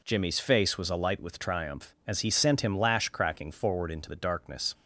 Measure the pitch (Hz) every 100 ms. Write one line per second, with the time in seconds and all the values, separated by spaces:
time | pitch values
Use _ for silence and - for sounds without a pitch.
0 | - 107 90 - - 120 95 - 85 87
1 | 90 98 87 - - 87 78 71 - _
2 | - 104 110 - 151 139 113 98 113 113
3 | - - 85 78 78 - 110 90 85 80
4 | 78 78 90 87 - 67 - -